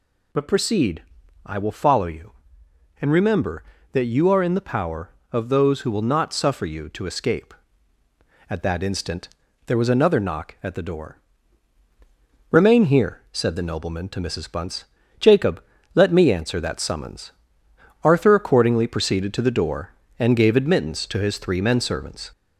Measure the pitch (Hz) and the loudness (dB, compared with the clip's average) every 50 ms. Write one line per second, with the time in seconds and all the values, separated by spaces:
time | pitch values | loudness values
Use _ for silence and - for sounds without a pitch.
0 | _ _ _ _ _ _ _ 147 143 - 202 196 - - 233 196 131 98 82 - | _ _ _ _ _ _ _ -8 -2 0 -2 -2 0 0 0 0 0 0 -2 -6
1 | - _ - - _ - _ - _ - 98 101 98 107 101 - - 147 139 113 | -14 _ -20 -20 _ -20 _ -20 _ -8 -8 -4 -4 -4 -6 0 2 2 2 2
2 | 92 85 80 78 82 - _ _ _ _ - - - _ _ _ _ _ _ _ | 0 -4 -8 -12 -16 -20 _ _ _ _ -20 -20 -20 _ _ _ _ _ _ _
3 | - 143 151 175 196 220 220 175 107 82 82 - - - _ _ _ _ _ 135 | -2 0 0 2 2 2 0 0 -2 -4 -8 -10 -16 -20 _ _ _ _ _ -2
4 | 127 120 113 135 165 185 196 190 180 175 180 185 - - - 113 90 82 80 82 | -2 0 0 0 2 2 2 2 0 0 -2 -4 -6 -6 -6 -6 -4 -4 -8 -10
5 | 87 - _ _ _ _ - 120 117 120 135 139 139 139 139 135 - 135 104 104 | -12 -14 _ _ _ _ -6 -6 -2 0 2 2 2 2 2 0 -4 -4 -4 -2
6 | 110 117 139 156 151 - - - - 143 135 - - 82 78 78 76 73 - - | -2 0 0 -2 -2 -4 -6 -2 -2 -2 -2 -2 -8 -8 -8 -10 -12 -12 -12 -10
7 | 98 87 - - - 127 104 69 - _ - _ _ _ _ _ _ _ _ _ | -10 -8 -8 -4 -4 -4 -4 -4 -6 _ -20 _ _ _ _ _ _ _ _ _
8 | _ _ _ _ _ _ _ _ _ _ 104 90 - 98 90 85 95 98 98 - | _ _ _ _ _ _ _ _ _ _ -8 -4 -2 -2 -2 -2 -4 -4 -6 -6
9 | - - 85 90 - - _ _ _ _ _ _ _ - 127 117 117 120 123 127 | -6 -8 -8 -8 -10 -16 _ _ _ _ _ _ _ -2 -2 0 0 2 2 2
10 | 147 175 170 123 101 90 80 76 - - _ _ - 98 87 95 82 92 85 78 | 2 2 2 0 -2 -2 -6 -8 -10 -14 _ _ -10 -8 -8 -8 -8 -8 -10 -10
11 | 78 78 - _ _ _ _ _ _ _ _ _ _ _ _ _ _ _ _ _ | -12 -16 -20 _ _ _ _ _ _ _ _ _ _ _ _ _ _ _ _ _
12 | - _ _ _ _ _ _ _ _ _ - 160 190 214 233 240 220 139 139 135 | -20 _ _ _ _ _ _ _ _ _ 4 6 6 6 6 6 4 4 4 2
13 | 104 80 - - _ _ - - - 101 82 92 87 85 80 82 82 85 82 82 | 2 0 -6 -14 _ _ -10 -4 -4 -4 -4 -4 -6 -6 -6 -6 -8 -8 -8 -8
14 | 90 98 - 95 87 82 - 80 76 - - 85 85 92 - - - _ _ _ | -10 -10 -8 -8 -8 -8 -8 -10 -12 -8 -8 -8 -8 -8 -10 -14 -16 _ _ _
15 | _ _ _ _ - 220 208 196 - 101 82 - _ _ _ _ _ _ _ 151 | _ _ _ _ 6 6 6 6 4 -2 -2 -4 _ _ _ _ _ _ _ 2
16 | 196 185 170 180 180 135 95 82 82 - - 90 82 82 - - - - 90 76 | 4 6 6 4 4 4 2 0 -4 -6 -6 -6 -6 -6 -6 -6 -6 -6 -6 -6
17 | 69 55 - - - - _ _ _ _ _ _ _ _ _ _ - _ _ _ | -8 -12 -14 -16 -20 -20 _ _ _ _ _ _ _ _ _ _ -20 _ _ _
18 | - 151 170 165 - 107 107 101 - - - 123 117 117 120 113 117 117 - 107 | 2 2 2 4 6 4 4 4 2 4 4 4 4 4 2 2 0 -2 -2 -4
19 | - - 104 95 95 101 - - 117 127 120 107 87 78 71 69 - - _ _ | -2 0 -2 -2 -2 -2 -4 0 -2 0 0 0 -2 -2 -4 -6 -10 -14 _ _
20 | _ _ _ _ 117 117 123 113 113 110 110 135 131 147 185 156 78 78 80 - | _ _ _ _ 2 2 4 6 4 4 4 2 2 2 0 0 0 -4 -8 -8
21 | - - - 98 101 101 - - - - 92 90 95 113 123 123 - - 87 67 | -10 -6 -4 -4 -4 -4 -4 -6 -6 -4 -2 0 0 0 0 0 0 -4 -6 -6
22 | - - - - - - _ _ _ _ _ | -8 -12 -16 -16 -18 -18 _ _ _ _ _